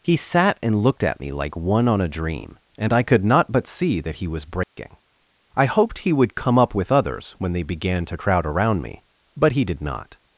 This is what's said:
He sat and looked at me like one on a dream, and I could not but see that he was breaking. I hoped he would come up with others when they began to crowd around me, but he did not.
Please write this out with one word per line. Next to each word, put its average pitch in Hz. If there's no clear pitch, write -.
He 170
sat 180
and 107
looked 123
at 87
me 69
like 71
one 101
on 107
a 90
dream, 78
and 110
I 120
could 113
not 120
but 123
see 131
that 78
he 92
was 78
breaking. -
I 135
hoped -
he 175
would 131
come 123
up 120
with 95
others 90
when 90
they 87
began 90
to 85
crowd 82
around 90
me, 58
but 147
he 127
did 85
not. 65